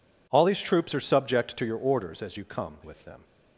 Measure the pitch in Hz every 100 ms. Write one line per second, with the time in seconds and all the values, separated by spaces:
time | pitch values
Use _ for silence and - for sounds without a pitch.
0 | _ _ _ 135 175 202 - 175 165 143
1 | - 139 127 123 117 - 117 113 131 135
2 | 90 80 101 104 95 - 87 76 78 76
3 | - - _ _ _